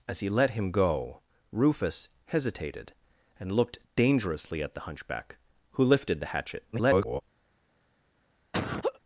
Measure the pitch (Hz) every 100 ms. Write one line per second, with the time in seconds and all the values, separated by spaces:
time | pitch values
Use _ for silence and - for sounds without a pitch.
0 | - 98 98 107 135 110 95 98 92 73
1 | 62 - _ _ _ 104 143 147 87 -
2 | - _ _ 165 123 - 76 55 53 _
3 | _ _ _ _ 92 104 117 - _ -
4 | 120 139 98 78 - 80 73 - - 73
5 | - 58 - - _ _ _ - 127 139
6 | - 80 76 76 - - _ 110 120 -
7 | - - _ _ _ _ _ _ _ _
8 | _ _ _ _ _ - - - 523 -